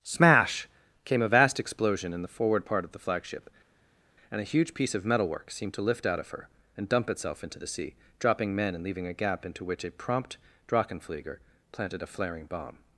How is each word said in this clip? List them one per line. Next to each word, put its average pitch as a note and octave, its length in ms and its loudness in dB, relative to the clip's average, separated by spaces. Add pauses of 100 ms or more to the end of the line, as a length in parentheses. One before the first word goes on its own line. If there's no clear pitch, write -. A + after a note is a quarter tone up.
Smash! - 640 6 (380)
came B2 160 2
a A2 80 2
vast C3 300 6
explosion G2+ 520 -2
in F2 120 -4
the F2 60 -6
forward A2 380 0
part F#2+ 200 0
of D#2+ 80 -16
the - 100 -16
flagship, - 480 -6 (800)
and G#2+ 100 -4
a G2+ 120 -6
huge D#3+ 240 2
piece C3 180 -2
of F#2+ 100 -4
metalwork G#2 460 0
seemed G2+ 240 -8
to - 80 -6
lift A2+ 240 0
out F2 140 0
of - 100 -10
her - 180 -12 (300)
and G2+ 100 -6
dump B2 220 0
itself F2 340 -6
into D#2+ 140 -14
the - 100 -12
sea, - 280 -8 (240)
dropping G#2+ 340 2
men G2+ 220 0
and E2+ 80 -8
leaving F2+ 240 -6
a F2 60 -8
gap F#2+ 320 -2
into F2 180 -10
which F2+ 200 -4
a E2+ 80 -6
prompt - 460 -4 (300)
drachenflieger E2 720 -2 (320)
planted F2+ 320 -6
a F#2 40 -10
flaring E2+ 380 -6
bomb. D#2 320 -10 (200)